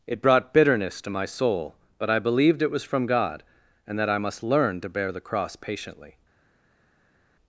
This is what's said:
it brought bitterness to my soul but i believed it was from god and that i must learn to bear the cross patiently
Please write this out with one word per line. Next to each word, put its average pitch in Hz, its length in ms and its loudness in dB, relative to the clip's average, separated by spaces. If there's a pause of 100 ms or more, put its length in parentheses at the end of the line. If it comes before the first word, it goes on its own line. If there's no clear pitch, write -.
it 117 160 -8
brought 127 320 4
bitterness 127 480 4
to 101 80 -10
my 95 160 -4
soul 95 500 -2 (220)
but 110 120 -4
i 110 100 2
believed 139 420 4
it 151 100 -2
was 147 120 -4
from 127 220 -2
god 110 380 -2 (420)
and 107 140 -6
that 107 100 0
i 104 80 0
must 101 260 -4
learn 117 380 0
to 98 80 -10
bear 98 220 -4
the 87 100 -10
cross 95 340 -4
patiently 78 640 -12 (1300)